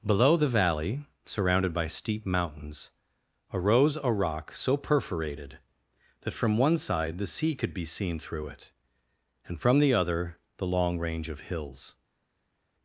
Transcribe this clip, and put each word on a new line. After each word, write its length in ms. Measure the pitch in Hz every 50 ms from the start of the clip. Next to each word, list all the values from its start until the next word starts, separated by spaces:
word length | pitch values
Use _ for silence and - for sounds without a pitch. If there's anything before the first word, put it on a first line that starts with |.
| -
Below 320 | 104 104 98 120 139 170
the 120 | 160 151
valley, 580 | 135 120 107 92 87 80 76 78 90 123 147 147 _ _ _ _
surrounded 500 | - - - 95 92 90 95 95 90 80
by 100 | 85 82
steep 400 | 80 - - - - 107 110 107
mountains, 640 | 98 90 90 87 82 76 73 76 76 71 - - - _ _ _ _ _ _ _ _ _ _ _ _
arose 460 | - 95 87 101 110 123 139 156 139
a 160 | 151 - 131 113
rock 420 | 101 95 80 78 80 - - -
so 220 | - - 127 139
perforated, 840 | 139 - - 147 139 - - 95 80 80 76 73 - 71 71 - - _ _ _ _ _ _ _ _ _ _ _ _
that 100 | - 107
from 260 | - - - 110 107
one 200 | 110 127 151 170
side 400 | 156 - - 92 80 80 80 85
the 100 | 90 101
sea 260 | 90 - - 156 165 147
could 200 | - - 92 76
be 100 | 90 85
seen 340 | 80 - - 104 90 82
through 300 | 80 - - 85 78 76
it, 240 | 73 - - - - _ _ _ _ _ _ _ _ _ _ _ _ _ _ _
and 140 | - 87 80
from 200 | - 123 131 143
the 140 | 147 143 123
other 440 | 98 87 85 85 85 87 85 85 _ _ _ _
the 120 | - 95
long 320 | 90 90 90 90 87 87 85
range 280 | 85 82 82 82 78
of 140 | 80 78 78
hills. 560 | - - 92 80 76 69 69 - - - - _ _ _ _ _ _ _ _ _ _ _ _ _ _ _ _ _